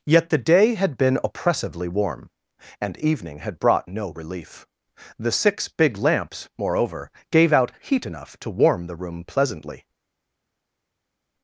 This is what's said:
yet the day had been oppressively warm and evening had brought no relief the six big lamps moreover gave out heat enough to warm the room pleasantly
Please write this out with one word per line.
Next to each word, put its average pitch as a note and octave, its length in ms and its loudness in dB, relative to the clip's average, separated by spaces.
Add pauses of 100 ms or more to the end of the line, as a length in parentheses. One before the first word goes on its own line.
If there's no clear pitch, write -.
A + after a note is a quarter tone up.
yet D#3+ 240 4
the D3 80 2
day F#3+ 340 4
had F3 240 -2
been C3 260 2
oppressively F2+ 640 -2
warm F2 440 -2 (500)
and G2+ 160 -6
evening G#2+ 400 -2
had F2+ 220 -8
brought A#2 280 2
no F#2+ 280 -8
relief E2 520 -10 (540)
the A2+ 140 -2
six - 340 0
big C3 300 0
lamps A2 600 -2
moreover F2+ 540 -2 (220)
gave D#3+ 180 6
out C3 300 2
heat - 260 -2
enough D2+ 320 -12
to A#2 120 -8
warm G2 360 2
the E2+ 80 -10
room E2+ 300 -8
pleasantly D2+ 640 -4 (1600)